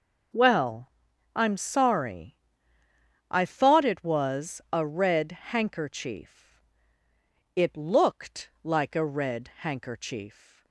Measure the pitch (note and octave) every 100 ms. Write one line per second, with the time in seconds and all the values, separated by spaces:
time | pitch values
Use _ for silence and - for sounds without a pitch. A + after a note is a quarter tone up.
0 | _ _ _ A3 B3+ G3 B2+ A2+ B2+ _
1 | _ _ _ - A3 G3 - C#4+ C4 F#3+
2 | B2 F2+ F#2+ _ _ _ _ _ _ _
3 | _ _ _ F3+ F3+ - C4+ D#4 C#4 G3
4 | E3 D3+ C3+ C3+ D#3+ - _ E3+ D3+ D#3
5 | F#3+ D#3+ D#3 F3+ - A#3 A3 - D3 -
6 | C3+ F#2+ - _ _ _ _ _ _ _
7 | _ _ _ _ _ - F3 D3+ D3+ A#3+
8 | F4+ - - - - _ D#3+ D#3+ C#3+ E3
9 | D#3 C#3+ C#3 A#2 B2+ - - C3 - A#2
10 | - A2+ G2+ _ _ _ _